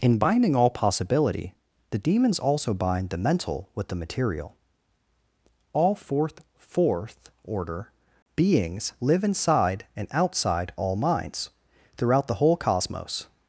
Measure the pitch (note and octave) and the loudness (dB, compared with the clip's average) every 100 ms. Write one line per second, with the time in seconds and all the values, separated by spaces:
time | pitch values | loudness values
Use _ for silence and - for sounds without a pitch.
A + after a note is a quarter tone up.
0 | B2 A2+ B2+ A#3 A#3 C3+ A#2+ - G#2 - | 4 4 4 4 2 4 2 2 0 0
1 | F2+ C#3 C3+ F#2 F2+ _ _ _ _ A2 | 0 2 0 -2 -8 _ _ _ _ -4
2 | C#3+ A3 B3+ F#3 C3+ D3 - F#2 F#2 F#2 | 0 2 2 0 -2 -2 -2 -2 0 0
3 | F#2 E2+ G#2+ F3 - C#2+ - - G2 F2+ | -2 -2 0 0 -2 -8 -8 -10 -6 -8
4 | E2 - B2 D#2 D2+ _ _ _ _ _ | -6 -4 -4 -4 -10 _ _ _ _ _
5 | _ _ _ _ _ _ _ D3 F3+ G#3 | _ _ _ _ _ _ _ 0 0 0
6 | - C#3+ D#3 - _ _ _ - E3 F2 | -2 -2 -2 -6 _ _ _ 0 2 2
7 | - - - _ - G#2 E2 E2+ - _ | -4 -14 -20 _ -6 -4 -4 -6 -8 _
8 | _ _ _ - F#3 D3+ E2+ F#2+ - _ | _ _ _ 0 2 2 0 -6 -10 _
9 | B2 F3 G3+ F#3+ - C#3+ F#2 F#2+ - - | 0 2 0 0 2 4 2 0 -10 -10
10 | G#2+ D3+ F3+ - G#2 E2+ F#2 - F#2+ G2 | -6 -2 -2 0 -2 -2 -4 -4 -4 -2
11 | D3 C3+ F2 - - _ _ _ _ - | 0 -2 -4 -10 -14 _ _ _ _ -2
12 | A#2+ C3 C#3 G#2+ D3+ E3+ - F#2 - F#2 | 2 2 2 2 2 2 2 0 -2 -8
13 | F2+ - - _ | -8 -10 -12 _